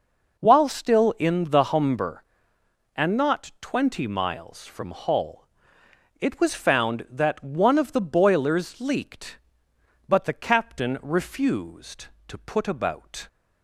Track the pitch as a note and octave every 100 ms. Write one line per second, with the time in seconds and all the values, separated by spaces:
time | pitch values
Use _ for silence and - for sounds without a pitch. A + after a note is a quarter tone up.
0 | _ _ _ _ G#3 C4+ C#4+ - - A3+
1 | A3+ - E3 F3 D#3+ C#3+ C3 D#3 C#3+ A#2
2 | F2+ - _ _ _ _ _ _ _ -
3 | D#3+ A3+ D4 - - - - A#3+ C4+ -
4 | A#2 G2 F#2 E2+ E2+ - - - F2+ F2+
5 | - C#3+ D#3+ - _ _ _ _ _ _
6 | _ _ C4+ - E4 - - C3+ A2+ A#2
7 | - B2+ D3+ - C#3 D3+ G#3+ D4 C4 B3+
8 | F3 E3+ G3+ F3 C3+ E3 F3 - C4 A#3+
9 | - - - - _ _ _ _ _ _
10 | - F#3+ - C#3 - A#3 - - B2 C3
11 | C#3 F3 - - C4+ B2 E2+ D#2+ - -
12 | - _ - - - A3 G#3 C#3+ F#2+ D#2
13 | _ - - _ _ _